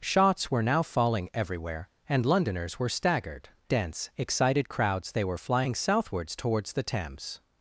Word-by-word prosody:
Shots 190 0 +4
were 125 -4 +1
now 130 +8 +4
falling 115 - +1
everywhere, 85 -5 -5 0.2
and 135 -4 +2
Londoners 125 - +1
were 125 -1 0
staggered. - - -1 0.2
Dense, - - -1
excited 130 0 +2
crowds 95 -3 -1
they 110 - +1
were 90 -2 -3
flying 125 +5 0
southwards 110 - 0
towards 110 -4 -2
the 135 - -1
Thames. 80 -11 -6
115 Hz, 150 wpm, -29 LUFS, 90-135 Hz, 0.2 s, Shots